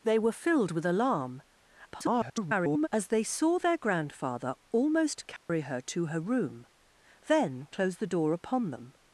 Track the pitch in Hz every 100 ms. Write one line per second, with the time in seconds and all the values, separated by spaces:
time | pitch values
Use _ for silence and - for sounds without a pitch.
0 | 226 220 220 - 330 320 185 165 175 180
1 | 262 185 127 131 _ _ _ - - -
2 | - 240 - - 170 202 170 302 311 220
3 | - 220 220 - 320 359 349 339 220 175
4 | 147 - 139 120 127 - _ 233 294 311
5 | 311 - - - - 165 135 127 - 180
6 | 170 165 170 254 147 117 123 _ _ _
7 | _ - - 311 196 127 143 - 190 180
8 | 196 175 156 170 - 254 208 120 123 _
9 | _